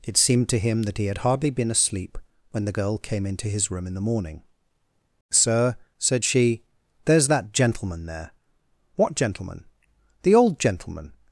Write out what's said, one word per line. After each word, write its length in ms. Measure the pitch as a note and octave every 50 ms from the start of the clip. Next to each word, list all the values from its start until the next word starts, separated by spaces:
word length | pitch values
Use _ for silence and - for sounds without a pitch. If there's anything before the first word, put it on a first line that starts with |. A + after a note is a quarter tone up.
| -
It 140 | - G2+
seemed 320 | - - - B2+ B2 A#2+ -
to 100 | B2 A2
him 240 | F#2 A#2 A2 A2+ A2
that 140 | G#2 G2+
he 80 | - G#2
had 140 | G2 G2+ -
hardly 300 | - B2 C3 C3+ D3+ D3
been 220 | B2+ B2+ A#2 A2+
asleep 460 | A2+ - - - - F#2+ F2+ - - - - _ _ _ _ _
when 140 | - A2 G#2
the 60 | G#2
girl 260 | F#2+ A2 G2 G2+ G#2+
came 280 | G#2 - - A2+ G2+ G2
into 220 | G2 F#2+ - -
his 220 | G#2 G2+ G#2 G2 -
room 180 | F#2 F2+ F2+
in 60 | F#2 F2+
the 80 | F#2+
morning. 420 | G2 A2 A#2 A2 F#2 D#2+ D#2 E2 _ _ _ _ _ _ _ _ _ _ _ _ _ _ _ _ _ _
"Sir," 440 | - - - A#2 A2+ A#2 A#2+ B2 A#2+ - - _ _
said 280 | _ - - C3+ B2 -
she, 380 | - - C3 B2 A#2+ A2+ A2 _ _ _ _ _ _ _ _ _
"there's 220 | - D#3+ E3 C#3
that 240 | C3+ D3+ C3 - A2
gentleman 540 | - - C3 A#2 A2 - - F#2+ E2+ E2+ E2
there." 260 | E2 D#2+ D#2+ E2 - _ _ _ _ _ _ _ _ _ _ _ _ _
"What 200 | - G#3 - D#3
gentleman?" 500 | - C3+ A2 - - F#2+ F#2 F2+ E2+ - - _ _ _ _ _ _ _ _ _ _
"The 140 | - F3+ G#3
old 240 | A#3 B3 A3+ D#3+ -
gentleman." 540 | - A#2+ F#2 E2+ - - E2 D#2+ D#2 D2 - _ _ _